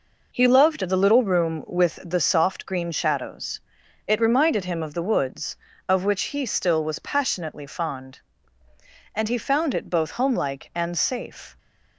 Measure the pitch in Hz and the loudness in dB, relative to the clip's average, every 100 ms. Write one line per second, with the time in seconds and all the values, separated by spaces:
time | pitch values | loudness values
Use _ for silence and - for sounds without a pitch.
0 | _ _ _ - 247 254 311 302 180 185 | _ _ _ 2 6 6 6 2 -2 2
1 | 196 233 208 180 165 160 - 175 175 - | 6 4 4 2 2 -2 -4 2 2 2
2 | 170 175 - 170 180 - - 185 170 160 | -4 -2 2 2 2 -2 -6 -4 -4 -2
3 | 156 139 117 - - - _ _ _ _ | 0 0 -4 -10 -12 -12 _ _ _ _
4 | - 208 226 247 320 233 180 170 160 151 | -2 2 2 4 2 0 -2 -4 -2 -4
5 | 180 202 131 - - - _ _ - 185 | 0 0 0 -4 -12 -12 _ _ 0 0
6 | 196 196 - 285 254 - 180 160 156 151 | 2 -2 -2 -4 -4 -2 0 2 0 -6
7 | - 285 262 - 160 151 139 - 160 135 | -2 -2 -2 -4 -6 -8 -12 -4 -4 -4
8 | 131 - _ _ _ _ _ - - - | -12 -18 _ _ _ _ _ -20 -20 -20
9 | - - 214 240 - 277 320 196 - 170 | -8 -4 -2 -2 0 0 2 -2 0 0
10 | 156 - 269 214 143 139 - 175 170 175 | 0 0 0 2 -2 -4 -8 -4 -4 -2
11 | - 247 160 - - - _ _ _ | -4 -4 -8 -14 -20 -20 _ _ _